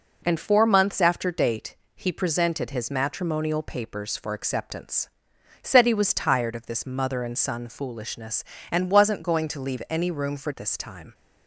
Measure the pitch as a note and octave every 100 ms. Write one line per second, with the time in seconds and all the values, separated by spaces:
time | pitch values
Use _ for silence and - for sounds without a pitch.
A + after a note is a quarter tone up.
0 | _ _ - E3+ - G#3 A3+ G3 G3 -
1 | E3+ E3+ F#3 E3+ C3 A2 - - _ -
2 | F#3 - F3 D#3 E3+ D#3+ B2+ C3 - C#3
3 | C#3+ - F3 D#3 D#3 D#3 - C3+ A2 G#2
4 | G#2 - G#2+ G#2+ - A#2 - F#2+ - -
5 | - _ _ _ _ - - B3+ A#3 G#3+
6 | G#3 - D#3 C3 A#2 A#2 - A#2 - C3
7 | C3 B2+ A#2+ A#2+ - A#2+ A#2+ - C3+ A#2
8 | G#2+ - A2 - - - - F3 F#3 G3+
9 | G#3 G3+ E3 D#3+ D#3 D3 C3 B2+ - D#3+
10 | F3+ D3+ C#3+ C#3+ D3+ C#3 A2 - - F#2+
11 | E2 - _ _